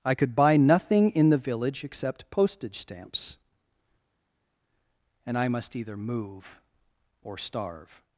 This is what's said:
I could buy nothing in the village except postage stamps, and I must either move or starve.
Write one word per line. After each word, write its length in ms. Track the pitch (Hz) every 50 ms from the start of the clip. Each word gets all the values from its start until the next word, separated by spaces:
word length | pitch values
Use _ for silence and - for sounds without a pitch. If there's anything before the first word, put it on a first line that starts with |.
| _
I 120 | 127 135
could 180 | - 143 127 117
buy 240 | 143 143 151 156
nothing 540 | 147 139 139 160 185 - - 208 208 208 -
in 180 | - 156 151 156
the 80 | 151
village 460 | 135 - 135 120 113 120 139 139 - -
except 460 | 139 - - - 131 135 - - _
postage 480 | - 202 196 202 - _ 123 107 98
stamps, 600 | - - - 98 90 92 - - - - - - _ _ _ _ _ _ _ _ _ _ _ _ _ _ _ _ _ _ _ _ _ _ _ _ _ _ _ _ _ _ _ _ _ _ _ _ _ _
and 120 | 123 120
I 120 | 123 127 123
must 260 | 120 120 113 - -
either 220 | 123 113 107 104
move 640 | 101 104 113 120 117 107 98 98 95 95 - - _ _ _ _ _ _ _ _ _ _ _ _ _
or 160 | _ 104 101
starve. 680 | - - - - 117 104 90 85 80 78 _ - _ _ _ _